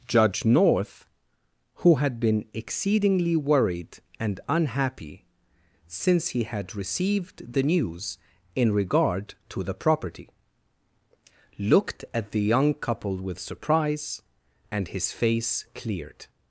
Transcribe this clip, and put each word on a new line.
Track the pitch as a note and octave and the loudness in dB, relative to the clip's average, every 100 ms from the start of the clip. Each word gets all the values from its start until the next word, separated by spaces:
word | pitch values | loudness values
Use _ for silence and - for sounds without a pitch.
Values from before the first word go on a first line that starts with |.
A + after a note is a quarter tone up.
| - | 4
Judge | A#2 G#2+ - | 4 4 2
North, | A2 C3 F#3+ G2 G#2 - _ _ _ _ _ _ _ | 2 4 4 2 -2 -10 _ _ _ _ _ _ _
who | - F3 | 2 4
had | C3+ C#3+ A#2+ | 4 2 0
been | A2+ A2 - | 2 2 -2
exceedingly | B2+ - - G3 G#3 G3 F#3+ E3+ | -10 -8 -4 0 2 2 2 2
worried | E3 C#3 C#3+ G#2+ F2 - - _ _ | 0 2 2 2 -2 -8 -18 _ _
and | A2 F#2 - | -4 -2 -2
unhappy | D#3+ D3+ A2+ C3+ - D2+ D#2+ _ _ _ _ _ _ _ | 0 0 0 -2 -4 -14 -14 _ _ _ _ _ _ _
since | - - F3 - | -4 2 2 0
he | B2 | -2
had | A2 G#2+ F#2+ | -2 -4 -6
received | G#2 F#2+ - F#3+ G3+ F3 - - | -8 -6 -2 0 0 -4 -14 -4
the | C3+ | 0
news | C3+ F3 G2+ F2 - - _ _ _ | 2 2 0 -6 -12 -12 _ _ _
in | - A#2 | 0 2
regard | G#2 F#2+ D3+ C#3 F#2 G#2+ - _ | 2 2 2 2 0 -6 -18 _
to | - | -6
the | F#2 | -6
property, | - D#3 D#3 E2+ - - _ _ _ _ _ _ _ _ _ _ _ _ - | -2 0 0 -2 -10 -20 _ _ _ _ _ _ _ _ _ _ _ _ -6
looked | G2+ E3 - - - | 4 4 4 -12 -6
at | A2+ G#2+ | -6 -2
the | G#2+ | -2
young | G#2 A#2+ D3 | 2 2 2
couple | D3 - A2+ G2+ F#2+ | 0 -4 -4 -2 -4
with | F#2 F2+ | -4 -8
surprise, | - - - D#3+ D3+ D3+ - - _ _ _ _ _ | -10 -10 0 0 0 -4 -8 -12 _ _ _ _ _
and | G#2 F#2 | -6 -4
his | G2 - | -6 -6
face | - A#2 A2+ - - - | -2 0 0 -2 -6 -8
cleared. | - A#2 F#2+ D2 - - _ _ | -10 -6 -6 -8 -14 -20 _ _